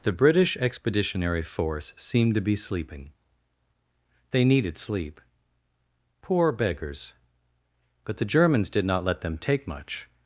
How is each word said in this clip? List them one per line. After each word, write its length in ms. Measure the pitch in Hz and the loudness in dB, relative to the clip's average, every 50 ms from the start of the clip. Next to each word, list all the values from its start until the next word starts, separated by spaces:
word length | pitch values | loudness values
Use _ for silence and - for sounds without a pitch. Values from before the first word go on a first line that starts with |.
| - | 0
The 80 | 107 | -2
British 460 | 92 87 127 151 160 180 185 180 - | 2 6 4 6 6 6 2 2 0
Expeditionary 840 | - 127 123 - - _ 117 98 104 98 - - 95 87 87 85 85 80 | -2 -2 -2 -2 -2 _ -2 0 0 -2 -2 -2 -2 0 0 0 -2 -4
Force 500 | - - - 85 78 78 76 76 - - | -4 -4 -2 -2 -2 -4 -6 -8 -12 -12
seemed 380 | - - - - 120 117 117 107 | -10 -8 0 2 2 2 4 2
to 80 | 107 | 0
be 140 | 95 104 104 | 0 0 -2
sleeping. 560 | 101 - - 101 87 80 - - 69 69 71 _ _ _ _ _ _ _ _ _ _ _ _ _ _ _ _ _ _ _ _ _ _ _ _ | -2 -2 -6 -6 -6 -6 -8 -12 -16 -16 -18 _ _ _ _ _ _ _ _ _ _ _ _ _ _ _ _ _ _ _ _ _ _ _ _
They 120 | - 131 123 | 0 4 4
needed 340 | 131 135 135 110 87 80 | 6 4 4 2 -2 -6
sleep 440 | - - - 107 95 82 76 76 - _ _ _ _ _ _ _ _ _ _ _ _ _ _ _ _ _ _ _ _ | -8 -8 -4 -4 -4 -4 -6 -12 -18 _ _ _ _ _ _ _ _ _ _ _ _ _ _ _ _ _ _ _ _
poor 300 | - - 190 175 170 160 | -4 -2 2 4 4 2
beggars! 640 | 120 104 117 98 82 - 80 73 71 - - - _ _ _ _ _ _ _ _ _ _ _ _ _ _ _ _ _ _ _ | 2 2 0 0 0 -2 -8 -10 -10 -12 -14 -18 _ _ _ _ _ _ _ _ _ _ _ _ _ _ _ _ _ _ _
but 120 | - 110 | -10 -6
the 80 | - 113 | -4 -4
Germans 440 | 101 - 156 170 170 147 113 98 - | 0 4 4 4 6 4 2 0 0
did 160 | - 104 92 | 0 0 0
not 180 | 95 92 92 87 | 2 0 0 0
let 180 | 92 90 - | -2 -2 -2
them 160 | - 85 82 | -4 -6 -6
take 300 | 80 - - 143 139 - | -4 -2 -2 -2 -2 -4
much. 400 | - 76 69 71 - - - - _ _ _ _ | -10 -12 -12 -12 -12 -14 -14 -14 _ _ _ _